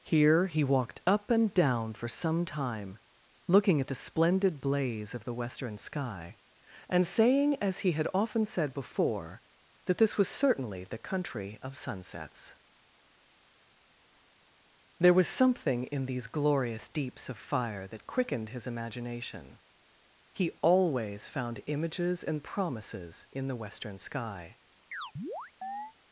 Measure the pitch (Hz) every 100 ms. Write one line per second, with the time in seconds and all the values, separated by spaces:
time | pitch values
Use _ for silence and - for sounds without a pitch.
0 | - 156 151 160 180 151 135 135 120 -
1 | - 208 - 226 220 - 147 120 113 110
2 | 117 - 165 165 170 147 131 110 98 101
3 | _ _ _ _ - 185 196 151 131 135
4 | - - 165 185 190 147 135 143 131 110
5 | 104 120 123 120 117 - 123 104 - 156
6 | 131 95 85 - _ _ - - - 180
7 | 180 - 226 269 285 294 196 185 185 156
8 | 156 190 220 226 214 - 147 139 - -
9 | 156 104 82 90 - _ _ _ - 175
10 | 107 - 190 - - - 123 95 92 117
11 | - 185 175 113 98 110 135 135 - 98
12 | 92 85 76 - - - - _ _ _
13 | _ _ _ _ _ _ _ _ _ _
14 | _ _ _ _ _ _ _ _ _ _
15 | 175 180 175 - 262 247 - 123 123 139
16 | 131 127 117 156 147 143 120 110 - -
17 | 131 - - 123 - 135 117 104 95 110
18 | - - 247 123 107 120 123 120 117 123
19 | 120 120 120 95 67 - _ _ _ _
20 | _ _ _ - 175 - 165 185 180 131
21 | 107 101 - 143 120 117 - 147 160 170
22 | 175 180 - 151 - - 180 117 - 101
23 | 85 - - 135 135 123 104 - 110 98
24 | - 135 113 98 82 - _ - _ -
25 | - 151 269 640 - - 762 807 855 -
26 | _